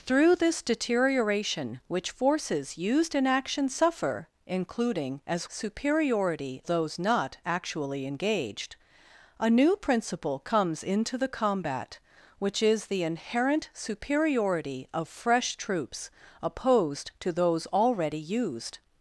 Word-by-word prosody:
Through 310 +8 +6
this 335 -2 +2
deterioration, 225 - +1
which 180 +1 -2
forces 270 - 0
used 275 - +1
in 275 -2 +3
action 270 +1 +1
suffer, 330 +5 0 0.2
including 180 - -3
as 170 0 -3
superiority 205 - -1
those 165 -1 -2
not 210 - +1
actually 150 -6 -3
engaged, 185 +11 -3 0.6
a 225 - +2
new 285 - +6
principle 190 - -1
comes 170 -2 +1
into 220 +7 -1
the 265 0 -1
combat, 190 - -3 0.4
which 200 +2 -1
is 220 -1 +3
the 195 -3 -1
inherent 240 - 0
superiority 205 - -1
of 160 -1 -4
fresh 240 +1 +1
troops - - -5 0.3
opposed 175 - +1
to 185 - -1
those 170 -1 +1
already 190 -8 +2
used. 165 - -4
210 Hz, 115 wpm, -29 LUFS, 165-260 Hz, 0.6 s, Through